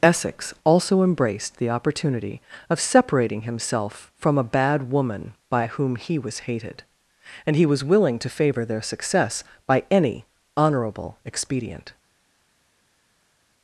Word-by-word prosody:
Essex 165 0 +3
also 175 +4 +5
embraced 130 - 0
the 120 - -2
opportunity 120 - -2 0.3
of 170 - +2
separating 125 - +3
himself 115 -2 -5
from 150 -3 +2
a 135 - +3
bad 135 +2 +1
woman, 120 -6 -2
by 120 -2 0
whom 130 0 -2
he 155 - -4
was 105 -7 -6
hated; 115 -3 -7 0.6
and 155 - +2
he 170 +1 +6
was 145 -1 +1
willing 180 - +4
to 130 - -6
favor 135 -4 0
their 110 -1 -4
success - - -1 0.2
by 130 -1 +4
any 150 - +3 0.3
honorable 135 -9 0
expedient. 110 - -6
130 Hz, 130 wpm, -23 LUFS, 115-155 Hz, 0.6 s, he